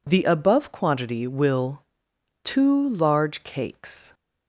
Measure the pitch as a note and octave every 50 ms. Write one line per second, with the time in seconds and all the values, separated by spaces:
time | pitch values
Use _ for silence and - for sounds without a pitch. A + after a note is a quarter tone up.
0 | _ C#3+ E3 F#3+ - - E3+ D#3 C#3+ F#3+ A3+ C#4+ - - - - G3 E3 C#3+ B2
1 | B2 A2+ A#2+ A2+ A#2+ B2+ C3+ C3+ D3 C#3 C3+ B2+ B2+ C3 C#3+ - _ _ _ _
2 | _ _ _ _ _ _ _ _ _ - - C4+ C4+ C#4 C#4 C#4 C#4+ C#4+ A#3 E3+
3 | D#3 D3+ D3 D3+ D3+ D3+ D3 - _ - - C#3+ A#2+ - - _ - - - -
4 | - - _ _ _ _ _ _ _